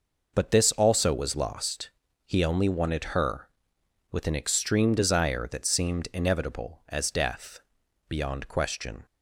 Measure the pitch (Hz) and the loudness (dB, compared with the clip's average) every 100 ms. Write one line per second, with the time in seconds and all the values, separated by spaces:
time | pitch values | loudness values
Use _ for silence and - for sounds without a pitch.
0 | _ _ _ - - 110 - - 107 113 | _ _ _ -2 4 4 4 4 4 4
1 | 87 65 67 73 58 - - - - _ | 2 0 -2 -2 -4 -4 -8 -8 -12 _
2 | _ _ _ 95 82 87 98 87 82 80 | _ _ _ 0 2 2 2 2 0 -2
3 | - 90 69 - - _ _ _ _ _ | -2 0 0 -2 -14 _ _ _ _ _
4 | _ 90 - 76 - - - 107 110 107 | _ -4 -2 -2 -2 -2 2 2 4 4
5 | 90 87 80 62 60 69 - - 87 87 | 2 2 2 -2 -6 -6 -2 -2 0 -2
6 | 82 90 87 87 67 - 57 - - 73 | -4 -2 0 0 -2 -8 -12 -12 -8 -4
7 | - 82 67 - - - _ _ _ _ | -2 0 -2 -4 -16 -20 _ _ _ _
8 | _ 78 69 69 - - 67 - 64 53 | _ -4 -4 -6 -4 -4 -2 -4 -10 -12
9 | - _ | -18 _